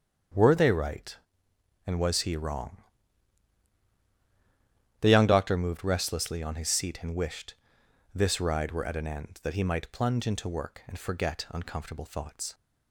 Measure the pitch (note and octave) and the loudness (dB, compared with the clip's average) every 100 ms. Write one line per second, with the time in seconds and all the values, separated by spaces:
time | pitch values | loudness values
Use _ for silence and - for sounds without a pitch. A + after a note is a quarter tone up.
0 | _ _ _ F#2 A#2 E3 D3+ E2+ C#2+ - | _ _ _ 6 6 8 4 4 -2 -6
1 | - - _ _ _ _ _ _ - F2 | -14 -18 _ _ _ _ _ _ -6 0
2 | F2 E2+ F#2+ D#2+ D#2 C#2+ A#1+ F#2 _ _ | 0 0 -2 -4 -4 -6 -8 -14 _ _
3 | _ _ _ _ _ _ _ _ _ _ | _ _ _ _ _ _ _ _ _ _
4 | _ _ _ _ _ _ _ _ _ _ | _ _ _ _ _ _ _ _ _ _
5 | A2 A2 G#2+ G2 - F#2 F2 E2+ F#2+ F2+ | 8 8 8 6 4 0 0 -2 -2 0
6 | - E2 - E2+ D#2 D#2 D#2+ - F2+ - | 0 -4 -4 -6 -6 -6 -2 -2 -4 -6
7 | E2 E2+ E2 - - - _ _ _ _ | -6 -2 -4 -4 -16 -20 _ _ _ _
8 | _ F2+ G2 - F2 D#2 D2+ E2 - E2 | _ -2 0 0 0 0 -2 -4 -4 -4
9 | D#2 D2+ D2+ - D#2+ F#2 F#2 E2+ - - | -6 -8 -10 -8 -6 -2 0 -2 -6 -4
10 | B2 B2 A2+ G2+ F#2 E2 - - - F2 | -2 0 -2 -4 -4 -6 -8 -14 -14 -10
11 | - F2+ E2+ D#2+ - E2+ - - - D#2+ | -8 -2 -2 -4 -8 -8 -6 -8 -8 -12
12 | D#2 - D2+ - - - _ _ _ | -8 -8 -10 -10 -12 -12 _ _ _